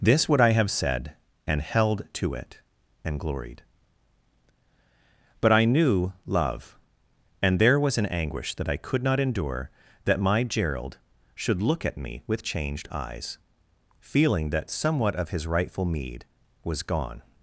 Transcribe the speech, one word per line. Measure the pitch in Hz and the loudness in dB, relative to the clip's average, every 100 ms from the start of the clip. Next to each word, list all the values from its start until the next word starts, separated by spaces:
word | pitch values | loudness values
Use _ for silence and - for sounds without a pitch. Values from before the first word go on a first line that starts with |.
This | 101 156 - | 6 4 4
would | 143 | 6
I | 117 | 6
have | 113 104 | 6 2
said, | - 73 64 71 - _ _ | 0 -2 -2 -6 -16 _ _
and | - 76 | -2 -2
held | - 113 110 104 - | 0 2 2 0 -6
to | - 87 | -4 -4
it, | 62 - - _ _ _ _ | -4 -10 -20 _ _ _ _
and | 82 73 | -6 -4
gloried. | 80 69 58 60 _ _ _ _ _ _ _ _ _ _ _ _ _ _ _ _ _ _ | -4 -4 -8 -14 _ _ _ _ _ _ _ _ _ _ _ _ _ _ _ _ _ _
But | 110 | 4
I | 110 | 6
knew | 113 139 156 95 92 - | 6 4 4 2 0 -6
love, | - 92 69 58 - - _ _ _ _ _ _ | -2 0 0 -4 -14 -20 _ _ _ _ _ _
and | 95 92 | 2 4
there | 113 143 | 4 4
was | 143 123 | 0 0
an | 104 | -2
anguish | 85 80 67 - | -2 -4 -6 -8
that | - 92 | -6 -4
I | 71 | -4
could | - 131 | -2 -2
not | 127 131 | 0 0
endure | 135 110 73 64 67 _ _ _ | 0 -2 -4 -6 -8 _ _ _
that | - 92 | 0 2
my | 95 107 | 2 2
Gerald | 120 117 85 65 64 - _ _ _ | 0 -2 -2 -2 -8 -14 _ _ _
should | - - 95 | -6 -2 0
look | 110 165 | 0 0
at | 78 - | -4 -6
me | 62 58 | -10 -10
with | - 110 | -4 -4
changed | - 85 73 73 - | -4 -6 -4 -6 -8
eyes, | 76 58 58 - - _ _ _ _ _ _ | -8 -8 -10 -12 -14 _ _ _ _ _ _
feeling | - 147 151 92 76 | -4 2 2 2 0
that | 78 - | -2 -4
somewhat | - 156 151 110 | -4 -2 0 0
of | 78 87 | -2 -4
his | 87 82 | -4 -2
rightful | 85 82 - | 0 0 -2
meed | 90 80 64 57 - _ _ _ | -2 -2 -6 -10 -16 _ _ _
was | 85 76 | -6 -6
gone. | - 82 62 55 _ _ | -2 -4 -4 -10 _ _